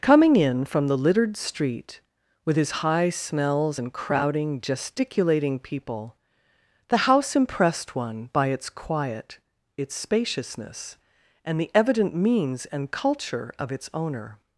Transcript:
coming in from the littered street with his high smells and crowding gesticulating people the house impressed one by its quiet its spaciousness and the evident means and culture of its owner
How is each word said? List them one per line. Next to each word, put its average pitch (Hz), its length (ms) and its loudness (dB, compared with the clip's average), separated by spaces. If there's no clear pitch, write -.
coming 302 340 8
in 135 300 4
from 143 220 0
the 139 100 2
littered 202 400 2
street - 640 -6
with 156 120 0
his 151 160 2
high 170 300 2
smells 147 680 -2
and 123 160 -6
crowding 147 680 -2
gesticulating 151 1000 -2
people 117 560 -10
the 233 120 2
house 269 360 2
impressed 208 640 0
one 117 360 -6
by 139 140 2
its 135 220 -4
quiet 135 720 -8
its - 200 -8
spaciousness - 1000 -6
and 160 140 -2
the 160 160 -2
evident 220 400 4
means 175 520 0
and 139 260 -6
culture 190 680 -4
of 123 140 -6
its - 200 -10
owner 127 460 -8